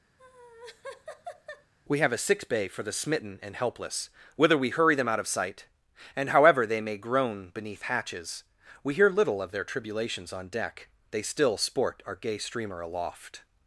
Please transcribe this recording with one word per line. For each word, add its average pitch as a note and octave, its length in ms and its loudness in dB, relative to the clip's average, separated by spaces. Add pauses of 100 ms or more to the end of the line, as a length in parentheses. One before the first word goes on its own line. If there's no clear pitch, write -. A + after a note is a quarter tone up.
(1900)
We C#3+ 120 0
have C#3+ 120 2
a A2+ 60 -2
Sick - 300 0
bay G#2+ 200 -2
for - 160 -10
the G#2 80 -4
smitten G#2 500 -4
and G2+ 140 -12
helpless, - 540 -6 (260)
whither D#3 220 6
we C3 120 0
hurry D#3+ 240 4
them C3 140 2
out A2 120 2
of G2 80 -4
sight, G2 400 -4 (480)
and C#3 140 -2
however C#3+ 360 8
they A2 160 -2
may G#2+ 160 -4
groan A2 520 -2
beneath G#2 340 -10
hatches, G#2 600 -6 (400)
we C#3 100 0
hear G3+ 160 8
little D#3+ 320 2
of F#2 100 -6
their G2 120 -2
tribulations G#2+ 720 -4
on F#2 160 -10
deck; G2+ 400 -6 (220)
they G#2+ 100 -2
still A#2+ 340 2
sport - 500 -2
our G2 100 -8
gay G#2+ 220 -4
streamer G2+ 440 -6
aloft. E2+ 640 -8 (240)